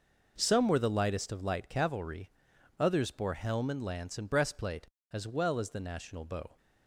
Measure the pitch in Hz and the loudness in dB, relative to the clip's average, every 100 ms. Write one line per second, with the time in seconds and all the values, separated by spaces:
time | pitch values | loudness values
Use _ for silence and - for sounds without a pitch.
0 | _ _ _ - - 226 240 143 113 104 | _ _ _ -4 4 6 6 4 4 4
1 | 101 98 - 98 95 90 - 127 160 120 | 4 2 -4 -4 0 -2 -2 -2 0 -2
2 | 82 80 95 _ _ _ _ - 170 180 | -6 -8 -12 _ _ _ _ 0 2 2
3 | 120 - 101 92 113 113 131 143 104 87 | 0 -2 -2 -2 -2 0 -2 -2 -4 -4
4 | 90 - 104 143 143 - 104 80 - _ | -6 -8 0 2 2 -2 -4 -4 -10 _
5 | _ 107 107 135 175 131 104 104 90 85 | _ -8 -6 -2 0 0 -2 -6 -6 -8
6 | - 87 82 90 - _ _ _ | -8 -12 -8 -8 -8 _ _ _